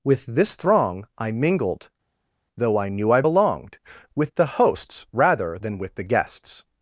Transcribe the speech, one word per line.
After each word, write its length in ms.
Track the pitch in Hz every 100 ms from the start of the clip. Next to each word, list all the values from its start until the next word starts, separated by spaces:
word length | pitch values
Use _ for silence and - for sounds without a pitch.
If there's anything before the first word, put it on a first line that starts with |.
With 220 | 139 135
this 300 | - 117 -
throng 520 | - 175 214 107 92 107 _
I 120 | 113
mingled, 600 | 113 151 185 101 78 - _ _ _ _ _ _ -
though 180 | 117 107
I 120 | 101
knew 240 | 98 107
I 100 | 123
belonged 600 | 156 175 202 78 92 - - - _ -
with 200 | 147 -
the 200 | 151 -
hosts 500 | 165 - - - -
rather 460 | 110 165 135 87
than 240 | 87 107 98
with 160 | 95
the 80 | -
guests. 640 | 92 110 - - - - _ _